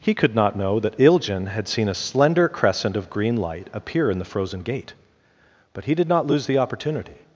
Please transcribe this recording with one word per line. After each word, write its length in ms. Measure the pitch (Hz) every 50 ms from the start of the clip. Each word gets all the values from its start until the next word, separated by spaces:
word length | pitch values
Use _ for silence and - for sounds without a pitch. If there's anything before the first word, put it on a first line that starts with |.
He 140 | - 214 214
could 180 | - - 135 110
not 240 | 113 104 101 -
know 220 | 101 98 95 101 113
that 180 | 104 104 -
Ilgen 520 | - 131 151 175 175 - - 98 92 95 95
had 180 | 95 110 98
seen 200 | - - - 110
a 60 | 101 92
slender 560 | - - - - 131 139 156 170 175 175 160
crescent 480 | - - - 101 92 - - 107 95
of 140 | 107 92 -
green 260 | - 104 104 113 120
light 320 | 113 92 82 80 87 92 -
appear 380 | - 107 - - - 160 156 113
in 80 | 95
the 80 | 90 90
Frozen 380 | - - 104 95 92 95 92 87
Gate, 300 | 117 113 117 - - - _ _ _ _ _ _ _ _ _ _ _ _ _ _ _ _
but 120 | - 90
he 80 | 131 160
did 160 | 165 175 160
not 160 | 175 170 143
lose 220 | 143 139 147 127
the 100 | - 131
opportunity. 640 | 135 127 - 120 - - 151 156 123 - - - - _ _ _